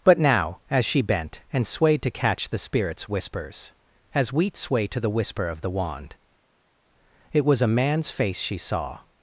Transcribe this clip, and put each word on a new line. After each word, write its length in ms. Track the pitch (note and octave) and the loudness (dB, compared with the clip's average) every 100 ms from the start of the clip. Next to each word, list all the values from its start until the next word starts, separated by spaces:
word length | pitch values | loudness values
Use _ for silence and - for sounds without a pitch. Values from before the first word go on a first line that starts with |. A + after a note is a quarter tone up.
But 140 | - E3+ | 6 6
now, 420 | D3 A2+ D#2+ F2+ _ | 6 4 2 -6 _
as 160 | C3+ | 0
she 160 | - D3 | 2 0
bent 400 | G#2+ F#2 D#2 - _ | 2 -2 -2 -12 _
and 140 | C3+ A#2 | -2 -2
swayed 340 | - D#3+ D3+ | 2 2 2
to 100 | B2 | -2
catch 380 | - B2 F#2+ - | -2 0 0 -2
the 80 | A2+ | -4
spirit's 500 | - B2+ F#2 D#2+ - | -2 -2 -2 -6 -6
whispers, 640 | G#2 - F#2+ D2 - - _ _ _ _ | -4 -4 -6 -8 -8 -8 _ _ _ _
as 180 | D3 B2 | -2 0
wheat 240 | C3+ F#3+ - | 0 0 -2
sway 300 | - B2 G2+ | 0 0 0
to 120 | - | -2
the 100 | G#2+ | -2
whisper 380 | A2 G#2+ - F2 | 0 -2 -4 -6
of 140 | D#2+ | -4
the 80 | F#2+ | -4
wand, 460 | F#2+ F2 C#2+ D2 - _ _ _ _ _ _ _ _ _ _ _ | -2 -4 -6 -12 -20 _ _ _ _ _ _ _ _ _ _ _
it 140 | D3+ | 0
was 160 | C#3 C3+ | 4 4
a 60 | A#2 | 4
man's 420 | A#2 C3+ D#3 D#3 | 2 2 0 -2
face 300 | - G#2+ F#2+ | -2 -2 -2
she 180 | - F#2 | -4 -2
saw. 420 | - F#2+ C#2+ - _ _ | -2 -2 -4 -10 _ _